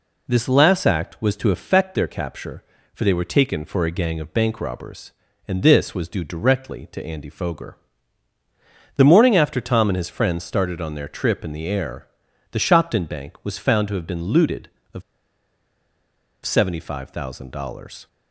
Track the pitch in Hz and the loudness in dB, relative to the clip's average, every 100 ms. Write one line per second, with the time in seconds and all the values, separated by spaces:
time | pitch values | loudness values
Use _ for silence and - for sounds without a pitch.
0 | _ _ - 120 - 131 160 190 120 80 | _ _ -2 0 4 4 6 4 2 0
1 | 85 - 107 - 110 90 - 190 190 - | -2 -2 -2 0 0 0 2 2 2 -4
2 | 85 - 71 - - 71 _ _ _ - | -4 -4 -8 -8 -12 -12 _ _ _ -2
3 | 104 87 87 - 131 82 - 98 82 85 | 0 2 0 0 0 -2 -4 -2 -2 -2
4 | 85 80 78 113 113 107 71 60 53 50 | -4 -4 -4 0 -2 -2 -8 -8 -12 -14
5 | - _ _ _ - 92 131 120 - 95 | -20 _ _ _ -6 0 4 4 4 -6
6 | 82 98 80 85 113 131 - 62 90 - | -4 -6 -6 -2 0 0 -4 -12 -10 -12
7 | - 78 71 - 87 82 55 - _ _ | -8 -8 -10 -6 -6 -6 -12 -16 _ _
8 | _ _ _ _ _ _ _ _ _ - | _ _ _ _ _ _ _ _ _ 4
9 | 139 180 254 196 151 127 - 120 107 92 | 8 8 8 4 2 -2 0 2 2 0
10 | 85 - 107 85 - 107 92 85 80 76 | -4 -2 -2 -2 -2 -2 -2 -4 -6 -6
11 | 73 - 123 98 80 76 82 101 73 62 | -10 -2 -2 -2 -6 -6 -4 -2 -4 -8
12 | _ _ _ _ _ 117 - 170 160 113 | _ _ _ _ _ -6 2 2 2 -4
13 | 80 73 69 - 104 - - 110 104 98 | -4 -8 -10 -10 -10 -4 0 2 0 -4
14 | 85 87 85 143 143 64 - _ _ 92 | -4 -6 0 2 2 -2 -10 _ _ -18
15 | - _ _ _ _ _ _ _ _ _ | -18 _ _ _ _ _ _ _ _ _
16 | _ _ _ _ - - 92 85 - 69 | _ _ _ _ -2 0 0 -4 -6 -10
17 | 67 - 67 64 65 69 67 52 - - | -8 -10 -10 -10 -12 -8 -8 -10 -16 -20
18 | - _ _ | -20 _ _